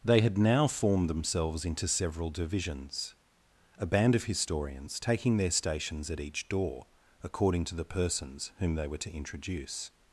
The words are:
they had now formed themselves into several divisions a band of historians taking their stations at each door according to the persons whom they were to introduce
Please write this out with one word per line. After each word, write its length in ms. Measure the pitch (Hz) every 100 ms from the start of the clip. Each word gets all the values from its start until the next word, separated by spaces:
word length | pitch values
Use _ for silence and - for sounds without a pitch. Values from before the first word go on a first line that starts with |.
they 180 | 110 117
had 160 | 110 95
now 300 | 110 127 151
formed 420 | - 107 98 85
themselves 540 | 80 80 90 80 80
into 240 | 87 80 90
several 440 | - 87 78 82
divisions 840 | 78 80 98 87 69 69 - - - _ _ _ _ _ -
a 80 |
band 300 | 92 98 120
of 80 | 120
historians 760 | - 95 - 78 71 67 67 -
taking 380 | - 117 127
their 160 | 110 92
stations 580 | - 87 78 - 78 76
at 120 | 76
each 260 | 73 - -
door 400 | 95 90 64 - _ _ _
according 440 | 87 - 98 87
to 100 | 82
the 80 | 85
persons 720 | 80 92 90 - 67 69 - -
whom 160 | 87
they 120 | 80 73
were 100 | 73
to 140 | 101
introduce 800 | 80 73 73 95 87 67 - - _ _